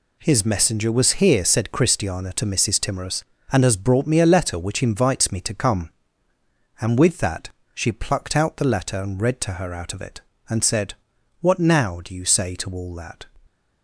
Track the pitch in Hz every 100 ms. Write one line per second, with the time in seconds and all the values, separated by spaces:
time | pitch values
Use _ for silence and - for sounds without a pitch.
0 | _ _ - 127 104 104 - 110 110 117
1 | 127 - 196 117 85 - 107 - 123 -
2 | 98 90 95 - 107 95 - - - 95
3 | 92 - - _ - 135 127 101 101 127
4 | 147 156 165 180 - 87 92 - 120 98
5 | 127 131 - 95 - 101 131 98 82 _
6 | _ _ _ _ _ _ _ _ 110 117
7 | 175 - 98 82 - _ _ - 120 101
8 | - 139 - 147 160 - 143 104 - 98
9 | 98 95 117 127 - 90 92 87 85 92
10 | - - _ _ - 113 - 110 101 -
11 | _ _ _ _ 175 185 165 160 107 87
12 | 90 92 90 - 92 90 95 90 90 85
13 | 82 - - - _ _ _ _